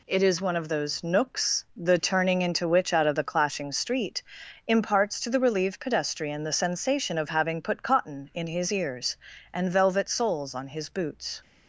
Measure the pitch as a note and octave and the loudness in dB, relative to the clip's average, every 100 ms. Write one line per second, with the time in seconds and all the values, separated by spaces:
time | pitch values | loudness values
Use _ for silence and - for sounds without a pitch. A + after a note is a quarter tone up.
0 | - F#3 F#3+ F3 F#3+ E3+ D#3 D3+ D3 - | 0 4 4 2 0 -2 -2 -2 -2 -4
1 | E3+ F#3 C4 - - - - - E3+ F3 | 2 2 2 -2 -2 -2 -4 -4 2 4
2 | - F#3+ F#3 F#3 F3+ E3+ E3+ F3 F3+ E3 | 4 2 2 2 0 0 2 2 2 2
3 | D3+ D3 C#3+ E3 D3 - C#3+ C#3 - B3+ | 4 2 0 2 2 0 -6 -6 -2 -2
4 | G#3 - - - - - - A3+ G#3 G3+ | -2 -6 -12 -20 -18 -12 2 2 4 2
5 | G3+ - A#3 B3+ B3 G3+ F#3 F#3+ C4 G#3+ | 2 -2 -2 2 2 2 0 -2 -2 0
6 | D3 - D3+ D3 D#3 C#3+ F3+ F3 - C#4 | 0 -4 -4 -4 -2 0 0 0 0 0
7 | - D#3+ D3 D#3 D#3 D#3+ - - - C4 | 0 -2 0 0 0 -2 -4 -4 2 0
8 | - C#3 C#3 F3 E3 E3+ F3+ G3+ D#3 B2 | 0 -12 -10 -8 -4 -2 -2 -2 -2 -4
9 | - - - - - - F#3 F#3 F#3+ F#3 | -6 -8 -16 -20 -10 -4 0 4 4 2
10 | - - A#3 D#3 C#3 B2+ C3+ D3+ D3 - | -2 -2 0 -2 -4 -8 -8 -8 -6 -4
11 | D#3 - - - _ _ | -4 -6 -12 -14 _ _